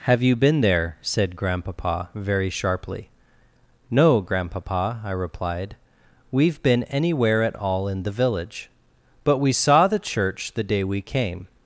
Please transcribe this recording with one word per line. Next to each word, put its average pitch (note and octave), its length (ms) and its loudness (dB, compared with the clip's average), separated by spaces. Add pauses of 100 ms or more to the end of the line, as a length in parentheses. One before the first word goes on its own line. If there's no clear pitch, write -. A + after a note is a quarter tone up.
"Have B2 180 4
you B2+ 120 4
been C#3+ 260 4
there?" E2+ 420 2
said F#2 320 -2
grandpapa, F2+ 800 -4
very G2 340 -2
sharply. F#2+ 600 -4 (840)
"No, C3+ 280 6
grandpapa," F#2 840 -2
I G2+ 80 -6
replied; F2+ 640 -6 (560)
"we've D3+ 320 2
been B2 220 4
anywhere C3+ 580 2
at A2+ 120 -2
all F#2+ 320 -2
in F#2+ 140 -4
the F#2+ 80 -4
village. G2+ 640 -4 (520)
But D3 140 2
we C#3 140 2
saw D3+ 360 4
the G3+ 120 0
church - 560 -4
the A2+ 80 -2
day G2+ 200 0
we G2 200 -2
came." F#2 440 -4 (180)